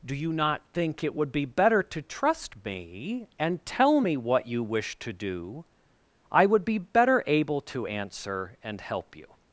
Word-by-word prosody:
"Do 135 Hz, -, -6 dB
you 160 Hz, +3 st, -3 dB
not 150 Hz, -1 st, -1 dB
think 165 Hz, -2 st, -2 dB
it 150 Hz, -, -1 dB
would 150 Hz, -2 st, -2 dB
be 145 Hz, 0 st, -1 dB
better 190 Hz, -, +4 dB
to 160 Hz, -3 st, -8 dB
trust 275 Hz, -, -2 dB
me 105 Hz, -, -8 dB
and 165 Hz, +2 st, -2 dB
tell 285 Hz, +3 st, +5 dB
me 180 Hz, -, +1 dB
what 125 Hz, 0 st, +1 dB
you 120 Hz, 0 st, -2 dB
wish 110 Hz, -1 st, -3 dB
to 115 Hz, -, -8 dB
do? 95 Hz, -, -8 dB, 0.7 s
I -, -, +8 dB
would 215 Hz, 0 st, +4 dB
be 220 Hz, +1 st, 0 dB
better 235 Hz, +6 st, +4 dB
able 150 Hz, -1 st, +2 dB
to 125 Hz, -4 st, -7 dB
answer 100 Hz, -2 st, -6 dB
and 105 Hz, -2 st, -8 dB
help -, -, -7 dB
you." -, -, -19 dB
150 Hz, 185 wpm, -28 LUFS, 110-185 Hz, 0.7 s, I